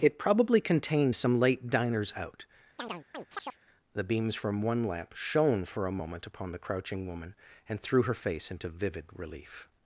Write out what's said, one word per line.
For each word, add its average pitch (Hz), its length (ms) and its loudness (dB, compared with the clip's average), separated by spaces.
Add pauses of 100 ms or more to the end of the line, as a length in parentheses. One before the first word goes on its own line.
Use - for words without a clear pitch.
It 151 160 4
probably 220 420 4
contained 147 560 2
some 123 280 4
late 123 280 2
diners 117 460 0
out. - 300 -8 (1500)
The 104 100 -2
beams 110 320 0
from 104 260 0
one 117 220 2
lamp 87 280 -4
shone 135 520 2
for 95 220 -4
a 95 100 -2
moment 85 320 -6
upon 95 260 -8
the 85 60 -8
crouching 95 480 -4
woman, 87 280 -10 (320)
and 107 140 -6
threw 127 220 2
her 120 120 0
face 85 380 -4
into 90 160 -8
vivid 85 380 -4 (100)
relief. 78 540 -12 (160)